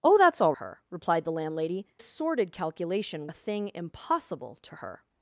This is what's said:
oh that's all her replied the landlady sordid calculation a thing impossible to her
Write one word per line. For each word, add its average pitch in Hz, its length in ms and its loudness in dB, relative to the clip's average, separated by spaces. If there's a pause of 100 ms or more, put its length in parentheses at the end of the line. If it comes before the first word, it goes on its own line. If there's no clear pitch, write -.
oh 381 140 8
that's 359 240 8
all 165 120 6
her 95 280 -8 (100)
replied 170 340 0
the 165 80 -2
landlady 160 540 -4 (160)
sordid 285 500 -4
calculation 170 760 -6
a 160 60 -12
thing 208 440 -6
impossible 170 880 -6
to - 120 -20
her - 280 -14 (200)